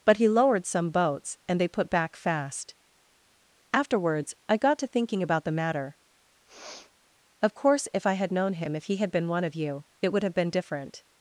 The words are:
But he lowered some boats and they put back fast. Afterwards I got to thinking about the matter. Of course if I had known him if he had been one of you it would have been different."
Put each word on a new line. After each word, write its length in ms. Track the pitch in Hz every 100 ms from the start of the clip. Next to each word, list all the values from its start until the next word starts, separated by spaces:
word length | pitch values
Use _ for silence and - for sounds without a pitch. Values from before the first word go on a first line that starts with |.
But 140 | - 208
he 100 | 226
lowered 380 | 220 269 208
some 240 | - 180 170
boats 480 | 156 170 139 - - -
and 120 | 180
they 80 | 175
put 220 | - 180
back 260 | 175 160
fast. 600 | - 185 160 139 - - - _ _ _ _ _ _ _ _ _
Afterwards 600 | 254 285 220 170 151 151 - -
I 80 | 214
got 220 | 269 294
to 80 | 262
thinking 340 | 240 233 196
about 220 | 170 160
the 80 | 160
matter. 460 | 160 165 156 135 - _ _ _ _ _ - - - - _ _ _ _ _
Of 120 | 214
course 340 | - 277 285 -
if 120 | 196 202
I 80 |
had 180 | 190 190
known 220 | 185 196
him 200 | 170 165
if 120 | 160 -
he 100 | 196
had 160 | 202
been 160 | 175 170
one 160 | 170
of 100 | 175
you 300 | 160 151 139 - _
it 100 | 190
would 120 | 196
have 120 | 202
been 160 | 180 175
different." 540 | 180 - 147 139 - _ _